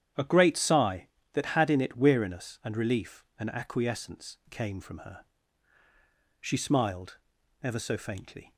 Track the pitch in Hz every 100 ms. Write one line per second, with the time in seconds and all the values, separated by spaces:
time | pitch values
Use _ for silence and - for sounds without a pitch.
0 | _ - 135 175 180 - - 156 110 92
1 | - _ _ - - 165 156 143 131 117
2 | 139 127 98 87 - - 117 107 117 123
3 | 87 - _ _ 110 120 - 131 120 110
4 | - 87 - - _ - 110 95 - 92
5 | - 101 _ _ _ _ _ _ _ _
6 | _ _ _ _ - 139 - 143 110 90
7 | 92 - _ _ _ _ 131 113 - 110
8 | - 98 - - -